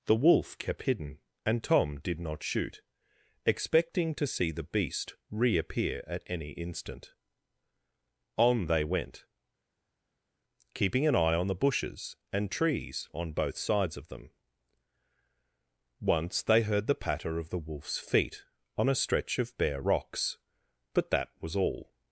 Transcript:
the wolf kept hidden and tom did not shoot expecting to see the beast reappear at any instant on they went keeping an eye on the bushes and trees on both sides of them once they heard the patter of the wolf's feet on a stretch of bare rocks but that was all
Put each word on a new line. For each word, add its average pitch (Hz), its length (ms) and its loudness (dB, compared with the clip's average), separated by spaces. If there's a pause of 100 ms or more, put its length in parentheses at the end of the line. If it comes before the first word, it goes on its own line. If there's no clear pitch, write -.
the 110 100 6
wolf 123 420 4
kept - 260 -4
hidden 78 380 -2 (260)
and 113 180 2
tom 76 380 2
did 85 180 -2
not 78 240 -6
shoot - 380 -4 (640)
expecting 160 680 2
to - 140 -2
see 82 240 0
the 76 120 -4
beast - 520 -2 (140)
reappear 104 800 0
at 87 180 -4
any 80 260 -4
instant - 640 -8 (1200)
on 120 300 4
they 80 180 2
went 78 420 -4 (1500)
keeping 127 320 0
an 139 100 4
eye 82 200 4
on 90 120 0
the 95 60 0
bushes - 600 -2 (160)
and 101 180 -2
trees 85 640 -2
on 82 200 -4
both 76 240 -2
sides 101 400 0
of 69 120 -10
them 58 220 -12 (1700)
once 87 420 2
they 113 200 4
heard 107 240 0
the 131 80 2
patter 82 440 -2
of 80 120 -6
the 90 80 -2
wolf's 78 400 -6
feet - 480 0 (320)
on 117 100 2
a 135 80 0
stretch - 420 -2
of 120 200 -2
bare 71 240 0
rocks - 580 -2 (560)
but - 160 2
that 69 220 0 (100)
was 82 140 -6
all 78 380 -2 (180)